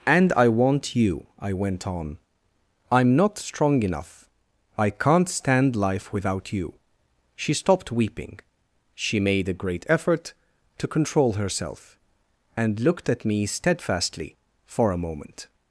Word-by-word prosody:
"And 180 +1 +6
I 120 0 +6
want 130 +5 +2
you," 105 -10 +1
I 100 - -5
went 95 -1 -4
on. 85 -6 -7 0.7
"I'm 125 0 +6
not 205 +6 +3
strong 145 -6 +1
enough 90 -7 -6 0.5
I 105 -1 +2
can't 160 - +3
stand 135 -6 +2
life 95 -2 -2
without 95 -2 -4
you." 95 -6 -5 0.6
She 150 - -1
stopped 185 0 +2
weeping, 115 -3 -3 0.6
she 110 - -1
made 100 -1 +1
a 95 - -1
great 90 0 -6
effort 165 +1 +1 0.4
to - - -4
control 150 -5 +2
herself, 100 -3 -6 0.6
and 110 -2 -1
looked 170 +8 0
at 120 -1 -1
me 105 -1 0
steadfastly 100 - -2 0.3
for - - +1
a 90 - -3
moment. 80 -4 -9
110 Hz, 140 wpm, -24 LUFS, 95-140 Hz, 0.7 s, And